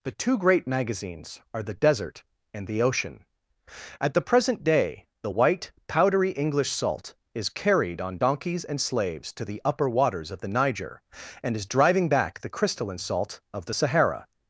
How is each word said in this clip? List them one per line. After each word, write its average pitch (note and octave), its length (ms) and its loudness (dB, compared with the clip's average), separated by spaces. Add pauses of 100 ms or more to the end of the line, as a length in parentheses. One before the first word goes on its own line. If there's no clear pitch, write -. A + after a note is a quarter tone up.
The - 160 -8
two B3 200 0
great F#3 260 4
magazines G#2+ 760 -4 (120)
are A2 80 -6
the G#2 140 -6
desert G#2+ 480 2 (320)
and G#2 100 -8
the G#2+ 160 -2
ocean. - 460 -2 (720)
At C#3+ 140 0
the F3 60 4
present A#3+ 420 2
day C3+ 420 2 (160)
the G#2+ 80 -4
white, B2 460 2 (140)
powdery F#3+ 440 4
English C#3+ 400 0
salt - 440 -4 (200)
is A2 140 -4
carried A#2+ 500 0
on F#2 200 -6
donkeys D3 460 0
and D3 160 -6
slaves F#2 540 -2
to A#2 120 -8
the G#2 200 -8
upper C#3+ 240 0
waters A2+ 400 0
of F#2+ 120 -10
the G2 120 -6
Niger, G#2 480 -2 (400)
and A#2 160 -2
is G2+ 80 -6
driving E3+ 440 4
back B2+ 320 0
the - 140 -10
crystalline G2+ 440 -2
salt - 420 -4 (140)
of F#2+ 100 -6
the A2+ 80 -8
Sahara. B2 560 0 (220)